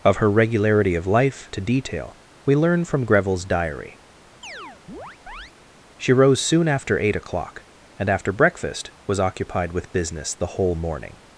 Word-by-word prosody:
Of 100 -1 +5
her 110 -2 +3
regularity 105 -3 +3
of 85 - -4
life 120 +7 +1
to 105 - -7
detail 125 +6 -4 0.3
we 140 - +5
learn 170 +3 +3
from 150 -7 -2
Greville's 95 -4 +2
diary. 85 -7 -4 2.0
She 130 - +1
rose 135 +1 +6
soon 165 0 +3
after 140 -3 0
eight 105 -2 +1
o'clock, 90 - -8 0.3
and - - -4
after - - 0
breakfast - - 0
was 100 -1 -1
occupied 90 -2 -3
with 90 -1 -7
business 85 -5 -4
the - - -5
whole 90 -3 -2
morning. 80 -2 -8
100 Hz, 150 wpm, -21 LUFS, 90-130 Hz, 2.0 s, rose